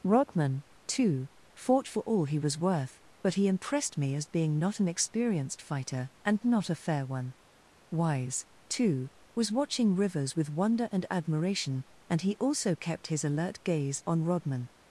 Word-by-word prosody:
Rodman, 180 - +3 0.2
too, 155 - +2 0.2
fought 260 +1 +3
for 215 - -2
all 215 -8 +2
he 150 +2 -1
was 150 0 0
worth, 165 -6 0 0.2
but 190 -2 +2
he 200 +1 +4
impressed 195 - 0
me 140 -1 0
as 150 +1 -3
being 160 -3 +1
not 190 +8 0
an 200 - +4
experienced 175 - 0
fighter, 130 -3 -5 0.2
and 205 +1 +3
not 225 -7 +3
a - - +1
fair 150 -2 -2
one. 130 -1 -6 0.6
Wise, 145 -6 0 0.2
too, 145 - +1 0.2
was 230 -3 +2
watching 245 -5 +3
Rivers 165 -8 0
with 160 -2 0
wonder 220 +9 +2
and 190 -3 0
admiration, 160 -5 0 0.3
and 170 -2 +2
he 200 +3 +1
also 245 - +2
kept 165 +1 -5
his 155 -2 -1
alert 155 +5 -1
gaze 140 -6 0
on 165 -1 +2
Rodman. 145 -8 -1
170 Hz, 165 wpm, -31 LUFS, 145-205 Hz, 0.6 s, he